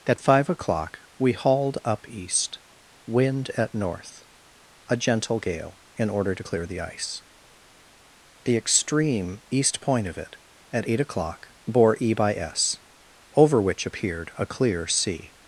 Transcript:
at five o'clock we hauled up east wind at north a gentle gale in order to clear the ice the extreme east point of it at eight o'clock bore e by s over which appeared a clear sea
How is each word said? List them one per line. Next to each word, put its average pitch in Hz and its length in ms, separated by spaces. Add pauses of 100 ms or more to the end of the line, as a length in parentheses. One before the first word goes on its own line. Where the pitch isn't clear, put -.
at 123 120
five 135 300
o'clock 82 500 (200)
we 131 140
hauled 135 520
up 110 240
east - 480 (480)
wind 131 500
at 113 200
north 92 500 (640)
a 123 80
gentle 117 420
gale 82 380 (180)
in 110 140
order 98 240
to 98 100
clear 87 260
the 90 120
ice - 440 (1200)
the 120 120
extreme 113 840 (100)
east 135 300
point 120 280
of 85 120
it - 180 (340)
at 113 140
eight 117 160
o'clock 87 540 (140)
bore 110 320
e 113 120
by 104 220
s - 460 (560)
over 147 260
which 92 240
appeared 82 500
a 95 100
clear 90 420
sea - 460 (140)